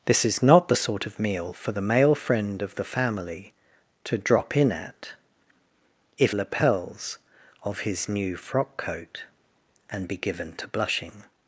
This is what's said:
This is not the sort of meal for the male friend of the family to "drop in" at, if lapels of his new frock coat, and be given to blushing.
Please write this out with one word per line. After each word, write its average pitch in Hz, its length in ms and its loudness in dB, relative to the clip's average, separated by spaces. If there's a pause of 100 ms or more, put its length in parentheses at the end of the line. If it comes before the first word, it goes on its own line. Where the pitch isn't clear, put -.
This - 200 2
is 110 160 0
not 160 260 8
the 120 80 4
sort 104 300 -2
of 107 140 -10
meal 92 340 -2
for - 180 -6
the 104 100 -4
male 127 340 4
friend 101 460 -2
of 98 140 -6
the 98 80 -4
family 98 680 -4 (500)
to - 140 -2
"drop - 400 2
in" 139 140 4
at, - 400 -12 (1040)
if 117 180 4
lapels 101 840 -2 (440)
of 104 180 -6
his 98 280 -4
new 98 280 -4
frock - 400 -4
coat, - 460 -10 (680)
and 95 160 -6
be 92 100 -6
given 85 360 -6
to - 140 -12
blushing. 104 560 -6 (240)